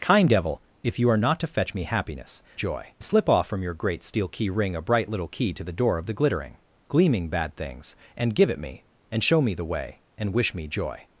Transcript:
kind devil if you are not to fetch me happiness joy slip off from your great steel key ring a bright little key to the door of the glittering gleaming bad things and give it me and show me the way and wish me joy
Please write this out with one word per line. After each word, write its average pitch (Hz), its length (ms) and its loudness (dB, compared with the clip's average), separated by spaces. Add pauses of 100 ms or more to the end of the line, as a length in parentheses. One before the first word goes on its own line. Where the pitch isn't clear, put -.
kind 190 280 6
devil 85 340 2 (200)
if 120 140 -2
you 120 120 4
are 110 80 4
not 123 220 2
to 160 80 -2
fetch - 280 -2
me 92 80 -4
happiness 82 580 -6 (120)
joy 69 460 -6
slip - 280 4
off 98 180 4
from 95 200 -4
your 90 100 -4
great 85 300 -2
steel 101 240 0
key 101 220 -2
ring 95 260 0
a 80 60 -2
bright 113 280 2
little 95 180 -4
key 110 260 -2
to 85 100 -8
the 85 100 -6
door 101 240 2
of 82 80 -6
the 107 80 -6
glittering 90 460 -2 (280)
gleaming 139 400 2
bad 78 280 -2
things 69 400 -8 (200)
and 117 200 -2
give 170 160 4
it 76 80 -4
me 69 260 -12 (240)
and 113 140 -2
show 165 180 4
me 110 140 0
the 87 100 -4
way 78 360 -6 (160)
and 104 160 -4
wish 117 200 0
me 80 140 -8
joy 73 400 -6 (120)